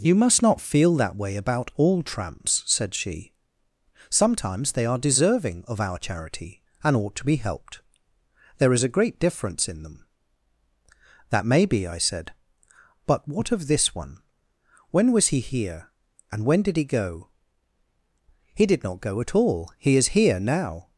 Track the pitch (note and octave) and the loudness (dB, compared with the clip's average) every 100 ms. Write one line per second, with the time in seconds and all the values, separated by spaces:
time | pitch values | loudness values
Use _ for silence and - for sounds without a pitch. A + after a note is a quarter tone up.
0 | D#3+ F#3+ A#3+ - A3+ - - D3 E3+ D#3+ | 4 4 4 4 4 2 0 4 4 4
1 | G2+ F#2 G2 G2+ G2+ B2 B2+ - D#3 F#3 | 0 -2 -6 -4 -2 -4 -4 0 2 2
2 | D3 - F#2+ - - - - - G2+ - | -2 -8 -8 -6 -2 -2 -2 -2 -2 -6
3 | G2+ - - _ _ _ _ _ _ _ | -8 -10 -12 _ _ _ _ _ _ _
4 | - - A3 A#3 G2 F#2 C#3+ - A#2 B2+ | -4 2 2 2 -4 -4 -4 -2 -2 0
5 | C#3+ C3 F3 B3 C3+ F2 - G#2+ G2+ F2+ | 0 2 2 2 -2 -8 -8 -4 -4 -4
6 | - F2 D#2+ - E2+ - _ _ D3+ B2+ | -8 -10 -10 -12 -14 -18 _ _ 0 0
7 | G#2 - C3 D3+ G#2+ D2+ - - _ _ | -2 -4 -2 -2 -2 -8 -12 -20 _ _
8 | _ _ _ _ _ _ C3 A#2+ B2+ F3+ | _ _ _ _ _ _ 4 4 2 0
9 | A3 - F3 - G#2 E2 - D#2+ D#2 D2 | -2 0 -2 -2 -8 -4 -6 -6 -14 -18
10 | _ _ _ _ _ _ _ _ _ _ | _ _ _ _ _ _ _ _ _ _
11 | _ _ _ G#2+ G#2+ C#3+ G3 A2+ F2+ F2 | _ _ _ -2 4 4 4 0 -2 -4
12 | - F2 D#2+ - _ _ _ _ _ _ | -4 -4 -12 -20 _ _ _ _ _ _
13 | - C#3+ - D#3+ - A3 C#3+ D3 - F2 | -2 -2 0 -6 -2 -2 0 0 0 -4
14 | D2 D#2+ _ _ _ _ _ _ _ E3+ | -14 -16 _ _ _ _ _ _ _ 2
15 | A#3+ A3+ - C3+ - C3 G2 E2 - _ | 4 2 2 -2 -2 -6 -4 -8 -16 _
16 | _ _ _ G#2+ A2 F3 G3+ D#3+ C#3+ B2 | _ _ _ -4 2 2 2 -2 -2 -2
17 | F#2+ E2 - _ _ _ _ _ _ _ | -4 -8 -16 _ _ _ _ _ _ _
18 | _ _ _ _ _ - G#3+ F#3 G2 F2+ | _ _ _ _ _ 0 2 2 -2 -6
19 | G#2+ G2 A#2+ G3+ A#3 F2 E2 _ C#3+ C3+ | -6 -4 0 0 2 -2 -6 _ 2 4
20 | B2+ G3+ G#3+ F#2 F#2+ F2+ A#2+ D#2+ - | 4 2 2 2 -2 -2 -4 -10 -16